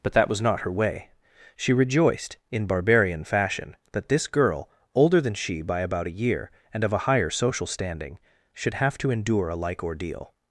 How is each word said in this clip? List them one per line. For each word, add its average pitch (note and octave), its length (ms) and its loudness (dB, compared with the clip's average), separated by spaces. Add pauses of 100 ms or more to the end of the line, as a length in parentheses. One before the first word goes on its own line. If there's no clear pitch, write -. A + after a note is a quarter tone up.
But - 100 -2
that A2+ 160 6
was G#2+ 120 -2
not A2 200 2
her F2+ 100 -4
way. G2 380 -2 (460)
She - 180 0
rejoiced, C3 640 2 (120)
in A2 160 -2
barbarian F#2 580 2
fashion, - 520 -2 (160)
that - 180 -6
this C#3+ 180 0
girl, F#2+ 420 0 (260)
older E3 260 6
than A#2+ 120 -4
she E2+ 280 -6
by F2 200 -2
about F2+ 260 -2
a E2+ 40 -6
year, F#2 380 -4 (240)
and G#2+ 100 -2
of G#2 100 0
a G2 160 -2
higher A#2 200 2
social - 380 -2
standing, E2 500 -8 (360)
should - 220 -4
have C#3 220 0
to C3+ 140 -2
endure G#2+ 380 0
a E2+ 60 -4
like E2+ 280 -6
ordeal. E2 500 -8 (160)